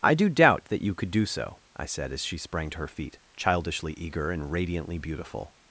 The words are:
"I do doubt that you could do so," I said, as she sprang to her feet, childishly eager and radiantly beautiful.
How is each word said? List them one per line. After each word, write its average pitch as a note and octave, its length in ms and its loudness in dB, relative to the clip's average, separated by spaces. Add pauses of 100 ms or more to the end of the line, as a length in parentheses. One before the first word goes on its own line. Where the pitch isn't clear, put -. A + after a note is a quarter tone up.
"I - 120 6
do G3 140 4
doubt D3 360 6
that - 160 -2
you G2+ 140 0
could F#2 160 -4
do G#2+ 140 4
so," - 340 -8 (160)
I C#2+ 100 -6
said, C#2 260 -6
as C2+ 120 -6
she - 140 -6
sprang D#2+ 340 -4
to D#2+ 80 -8
her D#2 80 -4
feet, - 320 -8 (180)
childishly E2+ 560 0
eager D#2+ 380 -4
and D2+ 200 -4
radiantly E2+ 460 -2
beautiful. D2+ 560 -8 (160)